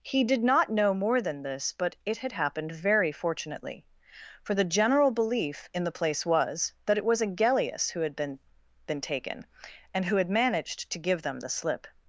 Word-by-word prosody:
He 270 -1 +2
did 250 0 +2
not 255 -2 +5
know 205 -2 +3
more 220 +6 +2
than 145 -10 -5
this, 135 -1 -3
but 180 -1 -3
it 220 +1 -1
had 260 +3 -6
happened 155 - -3
very 195 +2 +3
fortunately, 155 -1 -6 0.6
for 205 - -2
the 200 - +4
general 225 - +4
belief 225 - -2
in 180 - -1
the 170 - -2
place 160 -2 -1
was, 165 0 +1
that 210 0 +4
it 210 - -2
was 230 0 +3
Agellius 225 +5 +1
who 170 - -7
had 155 -3 -2
been 140 -2 -5 0.5
been 145 - -4
taken, 140 -5 -5 0.5
and 190 -1 0
who 200 +3 +1
had 185 -1 +2
managed 230 +3 0
to 170 -2 -5
give 180 -2 +1
them 65 - -5
the - - -9
slip. - - -3
190 Hz, 195 wpm, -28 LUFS, 155-225 Hz, 0.6 s, not